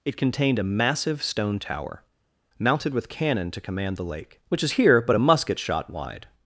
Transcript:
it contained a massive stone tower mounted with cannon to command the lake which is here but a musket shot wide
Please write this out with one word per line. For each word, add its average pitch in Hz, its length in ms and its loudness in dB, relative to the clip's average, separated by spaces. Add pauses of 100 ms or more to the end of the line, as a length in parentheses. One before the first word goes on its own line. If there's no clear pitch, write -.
it - 140 -4
contained 135 400 2
a 104 60 0
massive 123 600 0
stone 104 380 -2
tower - 440 -8 (540)
mounted 139 340 0
with 120 160 -2
cannon 113 440 -2
to 101 80 -10
command 95 360 -4
the 90 80 -6
lake 76 340 -10 (100)
which 170 140 -2
is 151 100 -2
here 147 280 6
but 123 160 2
a 120 60 4
musket 143 420 2
shot - 300 -4
wide 71 380 -10 (180)